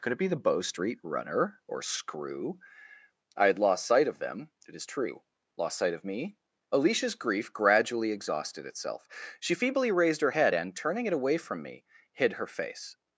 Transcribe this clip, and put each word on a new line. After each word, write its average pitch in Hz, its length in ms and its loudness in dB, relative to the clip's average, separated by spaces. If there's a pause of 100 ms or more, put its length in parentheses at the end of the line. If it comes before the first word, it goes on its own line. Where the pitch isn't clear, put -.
Could 123 120 -2
it 127 40 -2
be 190 100 0
the 180 80 0
Bow 90 260 2
Street 92 420 -4
runner, 87 640 -2
or - 160 -8
Screw? 76 720 -8 (800)
I 101 80 4
had 98 140 4
lost 98 260 4
sight 131 220 6
of 98 100 -4
them, 87 320 -8 (180)
it 85 80 -18
is 80 120 -12
true; 95 340 -4 (360)
lost 82 200 -2
sight 90 160 2
of 85 140 -8
me? 120 320 -6 (340)
Alicia's 202 440 2
grief - 360 -2
gradually 110 600 4
exhausted 80 540 -6
itself. - 440 -10 (320)
She - 120 -2
feebly 254 380 0
raised 170 300 4
her 143 100 4
head, 127 260 4
and, 87 240 -2
turning 214 300 -4
it 196 60 0
away 143 260 2
from 87 240 -8
me, - 220 -14 (280)
hid 120 220 2
her 107 140 -6
face. - 480 -10 (220)